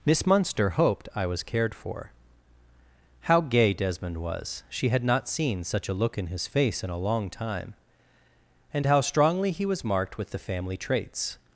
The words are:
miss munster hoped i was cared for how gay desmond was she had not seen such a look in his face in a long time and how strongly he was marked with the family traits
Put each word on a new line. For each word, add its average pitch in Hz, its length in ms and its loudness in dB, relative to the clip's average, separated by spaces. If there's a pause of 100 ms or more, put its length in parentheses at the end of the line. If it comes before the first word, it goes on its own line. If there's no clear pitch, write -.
miss 160 200 4
munster 180 460 2
hoped 135 420 0
i 98 140 -2
was 87 160 -4
cared 113 320 -2
for - 340 -10 (1160)
how 170 140 6
gay 120 320 4
desmond 90 460 -2
was 85 500 -6
she - 220 -2
had 120 140 2
not 123 260 0
seen 110 340 -2
such - 240 -2
a 101 60 -2
look 107 240 0
in 95 100 -4
his 90 200 -6
face 135 360 0
in 92 60 -6
a 87 80 -4
long 101 320 -2
time 101 460 -6 (1000)
and 135 140 0
how 143 140 6
strongly 175 500 2
he 175 120 -4
was 196 200 -2
marked 95 340 -2
with 104 140 -6
the 98 80 -6
family 92 360 -4
traits - 600 -4 (180)